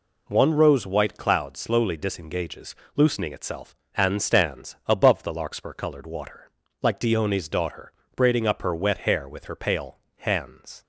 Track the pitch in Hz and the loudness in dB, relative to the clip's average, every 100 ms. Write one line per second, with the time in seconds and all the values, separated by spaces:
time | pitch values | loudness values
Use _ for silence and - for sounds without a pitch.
0 | _ _ _ 107 143 151 156 135 95 98 | _ _ _ 4 4 6 6 4 2 0
1 | 107 - - 90 71 - - 117 110 82 | 0 0 0 0 0 -12 0 0 2 -2
2 | 98 - 80 90 85 - - - _ - | -6 -6 -8 -6 -6 -10 -16 -20 _ 2
3 | 151 - 82 69 - 71 - _ _ - | 2 2 -6 -6 -10 -10 -12 _ _ 0
4 | 95 101 - 110 80 64 - - - 107 | 0 0 2 2 2 -4 -18 -12 -2 4
5 | 131 113 - 80 78 - - - 87 71 | 4 4 -4 -6 -6 -8 -12 -8 -8 -8
6 | 82 80 76 - - _ _ _ 120 104 | -10 -10 -10 -16 -20 _ _ _ -2 0
7 | 117 113 107 98 80 92 80 - - _ | 0 2 2 0 -2 -2 -2 -6 -20 _
8 | _ - 127 120 110 - 95 82 101 98 | _ 0 2 2 0 0 -2 0 0 0
9 | - 90 69 73 - 82 - 87 69 _ | 0 0 -2 -14 -12 -8 -4 -4 -4 _
10 | _ _ - 92 64 64 - - | _ _ -4 -4 -6 -18 -20 -20